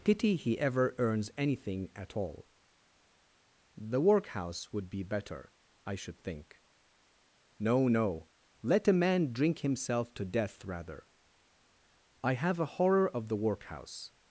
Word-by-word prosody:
Pity 210 Hz, -1 st, +4 dB
he 115 Hz, -8 st, -1 dB
ever 130 Hz, -3 st, +2 dB
earns 110 Hz, -3 st, +1 dB
anything 105 Hz, -, -2 dB
at -, -, -11 dB
all. -, -, -6 dB, 1.3 s
The 115 Hz, +5 st, -1 dB
workhouse 125 Hz, -, +2 dB
would 100 Hz, -4 st, -5 dB
be 95 Hz, +1 st, -6 dB
better, 100 Hz, +2 st, -7 dB, 0.3 s
I 100 Hz, -, -5 dB
should 90 Hz, -3 st, -11 dB
think.' 80 Hz, -4 st, -11 dB, 1.0 s
'No, 120 Hz, +5 st, +4 dB
no! 105 Hz, -9 st, +2 dB, 0.4 s
Let 200 Hz, +5 st, +3 dB
a 205 Hz, -, +9 dB
man 180 Hz, -4 st, +4 dB
drink 150 Hz, +7 st, +1 dB
himself 120 Hz, -3 st, -1 dB
to 100 Hz, -, -5 dB
death 100 Hz, +1 st, -3 dB
rather. 85 Hz, -3 st, -10 dB, 1.2 s
I 130 Hz, -, +3 dB
have 170 Hz, +7 st, 0 dB
a 160 Hz, -3 st, -3 dB
horror 190 Hz, +1 st, +5 dB
of 120 Hz, -3 st, -5 dB
the 110 Hz, -, -1 dB
workhouse. 105 Hz, -1 st, -5 dB
120 Hz, 135 wpm, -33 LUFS, 100-150 Hz, 1.3 s, a